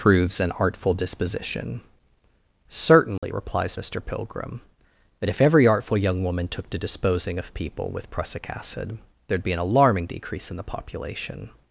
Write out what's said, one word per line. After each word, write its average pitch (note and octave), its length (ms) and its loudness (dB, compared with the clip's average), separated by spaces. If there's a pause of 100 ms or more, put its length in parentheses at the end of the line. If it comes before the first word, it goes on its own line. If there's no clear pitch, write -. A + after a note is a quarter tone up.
Proves F2+ 360 4
an F2+ 140 0
artful F#2 420 0
disposition - 840 -4 (840)
certainly," - 640 4
replies F#2+ 480 -2
"Mister - 240 -4
Pilgrim," - 640 -8 (600)
but F#2+ 100 0
if - 100 -6
every D3 260 8
artful G#2+ 300 2
young F#2+ 260 2
woman F2 260 -2
took - 200 -8
to G2 100 -6
disposing F2+ 600 0
of - 160 -10
people - 360 -6
with F#2 200 -10
prussic - 400 -4
acid - 480 -6 (300)
there'd F#2 140 0
be F#2 100 -2
an E2+ 60 -2
alarming G2+ 460 4
decrease - 460 -6
in F2 80 -8
the - 120 -10
population." - 760 -10 (220)